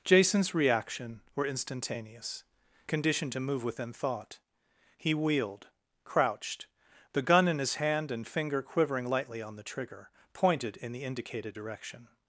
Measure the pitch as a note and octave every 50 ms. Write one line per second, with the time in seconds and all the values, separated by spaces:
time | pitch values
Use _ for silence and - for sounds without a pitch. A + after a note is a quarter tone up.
0 | _ - F#3 F#3 F#3+ - - G3+ F#3 - - E3 D3 C3 A#2 A2 - - - -
1 | B2+ A#2 A#2 G#2+ - - _ C#3+ C#3+ C#3 C3+ B2+ - - C3+ B2+ - - A2+ A2+
2 | A2 A2 A2+ A#2 - - - - - _ _ _ _ _ _ _ _ - D#3+ D#3
3 | D3 D#3+ D3+ - D#3+ C3+ A#2+ C3 C3 C3+ C#3+ C3 A2+ A#2+ - - B2 A#2 A#2 -
4 | - C3+ B2 G#2+ G2+ _ - - _ _ _ _ _ _ _ _ _ _ _ _
5 | - D#3+ D#3 D3+ D#3 D#3 D3+ C#3 A#2 G2+ G2+ G2+ - - _ _ _ _ _ _
6 | _ - - E3+ C#3 A#2 G#2+ - - - - - - _ _ _ _ _ - -
7 | - _ - C#3+ B2+ D#3+ F3 F3+ F#3 F3 D#3+ C#3+ C3+ A#2+ - - D3 D3+ D3+ D#3
8 | D#3 C#3+ B2 A2+ A2+ - - E3 D3+ D3+ C#3 C#3 C3+ - - E3 D#3+ C#3 C3+ B2+
9 | B2 B2 C3 C3 C#3 B2 A#2 A2+ G#2+ G#2+ G#2+ G#2 G#2 - - C3+ B2+ - - G2
10 | G2+ - _ _ - _ _ - - F#3 E3+ C#3 A#2+ A2 - - - A#2+ A#2+ B2+
11 | C#3 B2+ C3 B2 - - - A2+ G2+ A2 G2 A2 G#2+ A2 A2 - - - - B2
12 | A#2+ - _ _ _